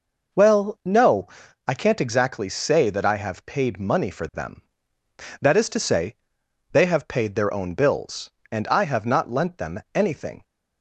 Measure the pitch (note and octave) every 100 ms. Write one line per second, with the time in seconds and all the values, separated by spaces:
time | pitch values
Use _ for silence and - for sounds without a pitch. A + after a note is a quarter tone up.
0 | _ _ _ - G#3+ G#3 G3+ - F3+ G#3+
1 | A#3+ G#2+ - - - _ - C3 - G#3+
2 | C3 A#2+ B2+ - G2 - - D#3 A#2 F#2+
3 | G2 G#2 G2+ F2+ - C#3+ C3 F#2 F#2+ D#3
4 | G#2+ - D#2+ - C2+ - _ _ _ _
5 | _ - - - C#3 F3+ A3+ A3+ - F2+
6 | F2+ _ _ _ _ _ _ C#3 F3+ D#3+
7 | - C3+ A2 G#2 G#2 G#2 F2+ E2+ C#3 D2+
8 | - - - _ _ A2 G#2+ F3 F3+ A#2+
9 | A2+ C#3+ - A#2+ F3 - D#2+ E2 _ E3
10 | G3+ - - - _ _ _ _